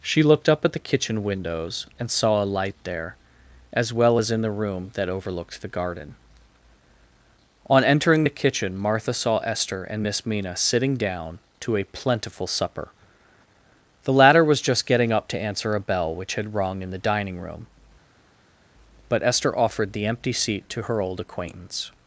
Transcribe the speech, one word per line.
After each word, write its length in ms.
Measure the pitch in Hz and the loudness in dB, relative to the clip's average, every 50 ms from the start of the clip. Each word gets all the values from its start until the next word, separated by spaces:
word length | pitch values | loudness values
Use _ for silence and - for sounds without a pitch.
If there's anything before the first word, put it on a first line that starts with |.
She 220 | - - - 156 156 | -4 2 2 4 6
looked 260 | 151 151 147 - - | 6 6 6 6 2
up 160 | 151 - - | 2 4 2
at 80 | 165 - | -2 -2
the 60 | 160 | -2
kitchen 440 | _ - - 123 - - 113 110 101 | _ -2 -2 -2 0 -2 -4 -2 -2
windows 640 | 104 98 95 87 85 82 82 82 85 - - - - - - | -2 -4 -2 -4 -4 -4 -4 -4 -6 -8 -10 -12 -14 -10 -10
and 100 | 127 113 | -6 -4
saw 340 | - - - 110 107 104 101 | -2 0 2 4 4 4 2
a 80 | 101 | 0
light 240 | 98 95 95 98 - _ _ | 0 -2 -2 -4 -6 _ _
there, 320 | 90 90 82 80 85 - _ _ _ _ _ - - - - - _ | -6 -6 -6 -6 -8 -12 _ _ _ _ _ -20 -20 -20 -20 -20 _
as 220 | - 120 120 113 117 | -2 -2 -2 0 2
well 240 | 117 120 120 117 | 4 4 6 6
as 120 | 117 110 110 | 4 2 2
in 120 | 113 110 | 0 0
the 100 | 113 110 | 0 -2
room 360 | 104 104 107 101 95 90 92 95 - | -2 -2 -2 -2 -2 -4 -8 -8 -4
that 160 | - 98 90 | -4 -2 -2
overlooked 520 | 92 95 90 98 92 87 85 - - - | -2 -4 -4 -6 -6 -6 -8 -10 -12 -14
the 60 | - | -12
garden. 460 | 98 - 90 87 90 87 85 76 76 - - _ _ - - _ _ _ _ _ _ _ _ _ _ _ _ _ _ _ _ _ _ _ _ _ _ _ _ _ - | -8 -6 -4 -4 -4 -6 -8 -12 -16 -18 -20 _ _ -20 -20 _ _ _ _ _ _ _ _ _ _ _ _ _ _ _ _ _ _ _ _ _ _ _ _ _ 4
On 140 | 139 135 120 | 4 6 6
entering 400 | 123 143 151 - 165 160 156 | 6 4 4 4 4 4 4
the 80 | 156 - | 4 0
kitchen 480 | - - - 135 - - 110 95 92 | 0 0 0 0 0 0 -4 -4 -4
Martha 340 | 98 101 107 107 110 - - | -2 0 0 0 0 -2 -4
saw 280 | 120 - - 120 113 104 | -4 -2 0 0 0 0
Esther 460 | - - 110 - - - 107 92 92 - | 0 -2 -4 -4 -4 -6 -6 -8 -8 -6
and 160 | 107 107 104 | -4 -2 -2
Miss 220 | 104 101 - - | -2 -2 -4 -4
Mina 300 | 113 107 104 95 90 87 | -2 -4 -2 -4 -4 -4
sitting 400 | - - - - 117 127 135 135 | -2 -2 0 2 2 2 0 0
down 420 | 120 113 98 92 87 80 80 85 - _ _ _ _ | 0 -2 -2 -2 -4 -8 -10 -12 -14 _ _ _ _
to 160 | - - 113 | -4 -2 0
a 80 | 101 95 | 0 -2
plentiful 600 | _ - - - 131 123 113 - - - - 95 | _ -10 -4 0 0 0 0 -2 -10 -8 -8 -6
supper. 440 | - - - 95 87 _ - - - _ _ - _ _ _ _ _ _ _ _ _ _ _ _ _ _ _ _ _ _ _ _ | -4 -2 -2 -2 -2 _ -10 -10 -10 _ _ -20 _ _ _ _ _ _ _ _ _ _ _ _ _ _ _ _ _ _ _ _
The 100 | - 131 | 2 6
latter 300 | 135 135 135 151 170 165 | 8 8 10 10 8 6
was 180 | 151 147 131 | 6 4 2
just 240 | - - 123 - - | 2 0 0 0 2
getting 260 | - 127 120 120 113 | 2 2 4 4 2
up 160 | 110 107 - - | 2 0 0 -2
to 100 | - - | -6 -4
answer 340 | 101 107 98 - - 113 107 | -4 -4 -6 -4 -4 -2 -2
a 60 | 101 | -2
bell 340 | 101 - 98 90 85 80 80 | -2 -2 -2 0 0 -2 -4
which 220 | 90 92 - - | -6 -8 -6 -6
had 180 | 110 104 107 104 | -6 -6 -4 -2
rung 280 | 104 95 92 95 95 | -2 -2 0 -2 -4
in 100 | 92 92 | -6 -8
the 60 | 92 | -8
dining 420 | 92 - 113 107 104 101 95 90 87 | -2 0 0 0 0 -2 -4 -6 -8
room, 260 | 87 82 80 80 - _ _ _ - - - - _ _ _ _ _ _ _ _ _ _ _ _ _ _ _ - - _ _ - - - | -10 -10 -12 -14 -16 _ _ _ -20 -20 -20 -20 _ _ _ _ _ _ _ _ _ _ _ _ _ _ _ -20 -20 _ _ -20 -4 -2
but 140 | 120 110 | -2 2
Esther 340 | - 123 123 - - 139 - | 2 0 0 2 0 0 2
offered 360 | - 120 110 - - 107 98 | 2 0 0 0 -2 -4 -4
the 140 | 104 104 104 | -2 -4 -2
empty 260 | 107 117 120 - 131 | -2 -4 -2 -4 -4
seat 360 | 120 - - - 104 95 - _ | -4 -2 -2 -2 -2 -4 -6 _
to 120 | - 120 | -8 -8
her 180 | 104 - 117 107 | -4 -2 -2 -2
old 200 | 95 92 92 87 | -2 -2 -4 -8
acquaintance. 720 | 90 - - - 90 87 87 87 87 - - - - - _ _ _ | -10 -8 -8 -8 -8 -8 -10 -16 -16 -12 -10 -10 -10 -10 _ _ _